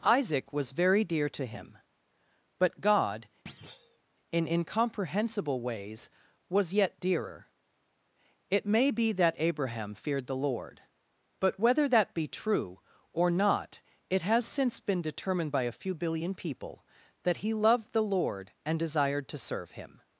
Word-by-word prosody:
Isaac 160 - +3
was 145 -3 -2
very 185 +8 +4
dear 155 -6 0
to 140 - -5
him; 115 - -12 0.8
but 185 -1 +1
God, 115 - +2 1.0
in 165 0 +1
incomprehensible 200 - -1
ways, 110 -3 -7 0.4
was 195 -1 +1
yet 205 -3 +2
dearer. 180 -2 -2 1.0
It 200 +2 +2
may 225 +7 +5
be 225 -2 +1
that 175 -5 +2
Abraham 130 -10 -1
feared 140 +1 -3
the 135 - -3
Lord. 135 -2 -3 0.6
But 190 0 +2
whether 255 +7 +4
that 225 -6 +4
be 160 -2 -2
true 95 - -2 0.3
or 175 +1 +3
not 200 +4 +1 0.3
it 190 +1 +3
has 225 +6 +3
since 260 -1 -1
been 190 -3 0
determined 170 +1 -2
by 140 -2 +1
a 120 -1 -4
few 190 -1 -3
billion 165 +2 -2
people 165 -7 -8 0.4
that 175 -1 +1
he 220 +1 -1
loved 225 +2 +3
the 220 -1 +3
Lord 175 - -2
and 160 +1 0
desired 145 -4 0
to - - -6
serve - - -6
him. - - -15
175 Hz, 145 wpm, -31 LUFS, 145-210 Hz, 1.0 s, may